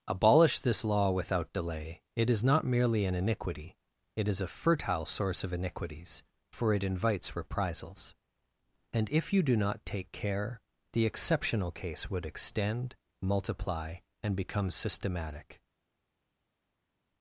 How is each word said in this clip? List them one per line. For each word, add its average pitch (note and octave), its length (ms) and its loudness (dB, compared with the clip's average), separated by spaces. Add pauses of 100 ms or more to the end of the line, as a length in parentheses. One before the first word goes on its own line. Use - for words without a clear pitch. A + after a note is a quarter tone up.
Abolish A#2 520 6
this - 240 0
law G#2 280 2
without F2+ 420 -2
delay; D#2+ 480 -4 (140)
it A#2 140 2
is A2 140 2
not C3+ 220 4
merely A#2+ 400 2
an F#2 100 0
iniquity F#2 640 -2 (380)
it G#2 120 0
is G2+ 140 0
a F#2 60 -2
fertile F#2+ 580 -2
source - 380 -2
of F2 100 -4
iniquities, F2 720 -6 (280)
for A2 220 0
it G2 100 2
invites F#2+ 520 -2
reprisals; F2+ 800 -4 (760)
and A2 180 0
if D#3 220 0
you G3 100 4
do C3+ 140 4
not G#2 300 0
take - 260 -4
care, G#2 480 -4 (340)
the A2+ 120 4
exceptional G#2+ 680 2
case - 380 -4
would F2+ 160 -2
extend, A2 680 -2 (260)
multiply, F#2 760 -2 (260)
and G#2 120 0
become F#2+ 360 -2
systematic. E2+ 880 -4 (1600)